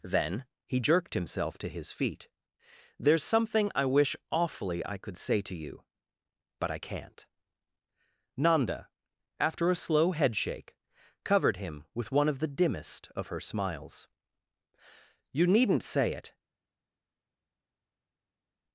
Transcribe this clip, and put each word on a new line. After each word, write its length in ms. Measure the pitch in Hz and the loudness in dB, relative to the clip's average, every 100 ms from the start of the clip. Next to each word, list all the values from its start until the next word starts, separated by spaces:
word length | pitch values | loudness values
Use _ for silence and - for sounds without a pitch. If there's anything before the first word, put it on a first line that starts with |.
Then 440 | 95 87 78 101 127 _ | 0 0 0 -4 -8 _
he 140 | _ 131 | _ -2
jerked 340 | 123 175 175 | 2 2 2
himself 440 | 98 82 98 80 - | -4 -2 -2 -4 -4
to 120 | 92 | -8
his 220 | 80 76 | -8 -10
feet. 360 | - 127 73 - _ _ _ _ - - - | -4 -4 -4 -18 _ _ _ _ -20 -20 0
"There's 240 | 131 160 | 4 4
something 480 | - 226 226 226 208 | 4 2 2 0 0
I 100 | - | 0
wish 300 | 135 139 139 - _ | 2 4 2 -2 _
awfully 540 | 160 170 - 98 87 | -2 -2 -2 -4 -4
I 120 | - 98 | -4 -6
could 200 | - 90 | -8 -6
say 240 | - 110 | 0 0
to 120 | 95 | 0
you. 280 | 87 73 - _ _ _ _ _ _ _ _ | -8 -8 -10 _ _ _ _ _ _ _ _
But 120 | 82 | -4
I 80 | 80 | -4
can't." 460 | - 90 - - - _ _ _ _ _ _ _ _ _ _ - | -6 -8 -10 -20 -20 _ _ _ _ _ _ _ _ _ _ 0
Nanda, 520 | 165 160 107 69 - _ _ _ _ _ | 2 2 2 -4 -10 _ _ _ _ _
after 300 | 156 - 170 | -2 2 0
a 120 | 175 | 0
slow 320 | - 151 170 | 2 2 2
headshake, 600 | 156 139 110 - 76 - _ _ _ _ _ | 2 0 0 -4 -6 -12 _ _ _ _ _
covered 340 | - 196 143 92 | 0 4 4 0
him 280 | 95 73 - | -6 -8 -8
with 160 | 110 113 | -8 -2
one 180 | 135 147 | 2 0
of 100 | 135 | 0
the 80 | 151 | -4
dimmest 640 | 139 175 85 - - - | 0 0 0 -6 -12 -8
of 120 | - 95 | -8 -6
her 140 | 85 | -6
smiles. 680 | - 107 95 76 69 - - _ _ _ _ _ _ _ - - _ _ _ | -4 -2 -2 -4 -8 -14 -16 _ _ _ _ _ _ _ -20 -20 _ _ _
"You 140 | 135 175 | 0 4
needn't 360 | 208 233 143 | 6 4 2
say 320 | - 143 110 | 2 0 0
it. 200 | - - _ _ _ _ _ _ _ _ _ _ _ _ _ _ _ _ _ _ _ _ _ _ _ _ | -2 -10 _ _ _ _ _ _ _ _ _ _ _ _ _ _ _ _ _ _ _ _ _ _ _ _